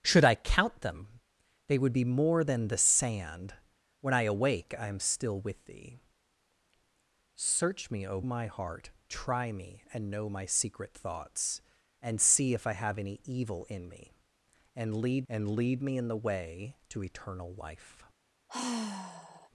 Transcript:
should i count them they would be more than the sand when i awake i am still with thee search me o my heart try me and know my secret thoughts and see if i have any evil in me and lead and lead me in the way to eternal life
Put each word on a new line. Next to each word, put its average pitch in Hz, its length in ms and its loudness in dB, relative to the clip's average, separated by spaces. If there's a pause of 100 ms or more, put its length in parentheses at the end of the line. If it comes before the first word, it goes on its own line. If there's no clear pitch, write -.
should 156 220 10
i 117 100 10
count - 460 2
them 101 380 -8 (480)
they 143 100 4
would 127 160 4
be 127 100 4
more 151 400 4
than 120 260 0
the 104 80 0
sand 95 760 2 (480)
when 135 140 2
i 120 80 4
awake 107 540 0
i 110 100 -6
am 101 120 -4
still 104 400 0
with 101 260 -8
thee - 340 -18 (1400)
search - 560 -2
me 101 160 -4
o 98 180 -2
my 120 220 -2
heart 90 460 -8 (160)
try 123 440 -2
me 95 300 -12 (100)
and 107 200 -4
know 104 180 -4
my 95 160 -6
secret - 480 -2
thoughts - 680 -6 (380)
and 113 220 -2
see 131 320 6
if 113 140 -2
i 107 60 -2
have 104 260 -2
any 101 240 -6
evil 120 440 -4
in 90 200 -10
me - 240 -20 (640)
and 110 260 -2
lead 127 280 2
and 107 280 0
lead 123 240 2
me 135 160 -2
in 120 120 -2
the 110 100 -2
way 98 580 -4 (140)
to 104 120 -6
eternal 92 520 -10
life 78 500 -14 (1500)